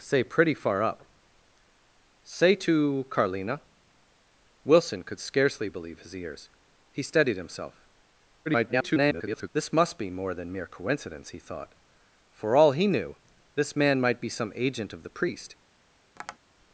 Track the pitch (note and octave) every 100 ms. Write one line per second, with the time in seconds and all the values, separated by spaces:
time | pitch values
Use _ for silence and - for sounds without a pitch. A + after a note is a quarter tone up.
0 | - C#3 A2+ - E3 C#3 B2 G2 G#2+ -
1 | - _ _ _ _ _ _ _ _ _
2 | _ _ - - F3 G3 - D#3 D3 C#3
3 | C3 - G#2 F#2+ F#2+ C#3+ _ _ _ _
4 | _ _ _ _ _ _ B2 E3 - G2
5 | - G2 - C#3 C3+ - G#2 F#2 E2 D#2
6 | - F#2 E2+ C#2+ - _ _ _ _ -
7 | C3+ D#3+ C#3 F#2 E2 - D2+ _ _ _
8 | _ _ _ _ D#3+ C3 A2+ B2 - D3
9 | C#3+ - G2+ A2 F#2+ D#3 - D3+ E3+ -
10 | G2 F2+ F#2+ F2 F2 F#2+ E2+ - F2+ C#3+
11 | - D2+ - F2 - D#2+ C#2 _ _ _
12 | _ _ _ _ A2 B2+ D#3 C3+ G#3 C#3+
13 | D2 - _ _ _ - C#3+ D3 C#3+ C3+
14 | B2 A#2+ A2+ - A2 G#2 C3 B2 G2+ F2
15 | D#2+ - F3 - - - _ _ _ _
16 | _ - - - _ _ _